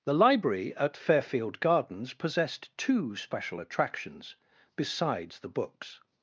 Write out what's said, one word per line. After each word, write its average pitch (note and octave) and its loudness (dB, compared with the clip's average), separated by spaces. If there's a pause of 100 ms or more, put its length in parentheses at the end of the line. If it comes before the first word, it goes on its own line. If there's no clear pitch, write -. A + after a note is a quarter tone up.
The C#3 0
library D#3+ 4
at C#3 0
Fairfield B2+ 2
Gardens B2+ 0
possessed - -4
two G3+ 0
special - -6
attractions, - -6 (400)
besides A#2+ -2
the - -12
books. - -8 (240)